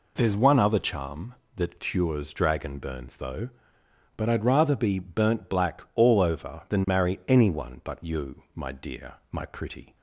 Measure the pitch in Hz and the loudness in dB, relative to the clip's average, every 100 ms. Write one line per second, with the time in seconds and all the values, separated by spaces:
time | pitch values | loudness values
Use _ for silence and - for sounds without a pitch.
0 | _ - 113 101 131 143 104 104 - 78 | _ 0 0 4 4 6 4 2 -2 -6
1 | 69 73 110 - _ 104 87 _ - 92 | -8 -10 -12 -14 _ -6 -6 _ -4 0
2 | 85 76 73 - 82 78 76 69 67 65 | 0 -2 -6 0 0 0 -4 -8 -8 -10
3 | 62 - 65 67 123 _ _ _ _ _ | -12 -10 -10 -8 -10 _ _ _ _ _
4 | _ - 110 117 110 139 151 120 104 95 | _ -4 -2 0 2 2 2 2 0 -2
5 | 90 95 107 113 95 92 87 - - - | -4 0 2 0 -2 0 0 -4 -8 4
6 | 123 107 87 80 69 76 - 101 95 92 | 6 6 2 0 -6 -14 -2 0 2 2
7 | 90 95 - 131 107 76 60 64 - - | 2 -2 4 6 6 2 -6 -10 -10 -8
8 | 82 80 67 65 _ - 67 67 69 62 | -4 -4 -4 -12 _ -10 -8 -8 -10 -10
9 | 65 - _ 73 71 - - - 64 _ | -14 -18 _ -10 -10 -10 -10 -10 -18 _